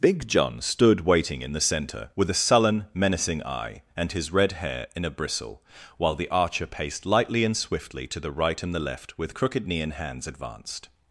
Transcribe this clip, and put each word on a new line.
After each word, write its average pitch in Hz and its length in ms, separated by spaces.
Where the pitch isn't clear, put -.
Big 160 260
John 64 340
stood 107 400
waiting 82 420
in 67 80
the 76 100
centre 73 540
with 95 120
a 95 140
sullen, 110 520
menacing 90 500
eye, 57 400
and 85 160
his 80 180
red 95 220
hair 62 420
in 87 80
a 82 80
bristle, 62 500
while 80 180
the 82 140
archer 87 380
paced - 380
lightly 113 400
and 110 140
swiftly - 520
to - 120
the 76 100
right 80 320
and 87 120
the 85 60
left 67 380
with 82 140
crooked 127 340
knee 85 140
and 78 140
hands 67 320
advanced. 65 640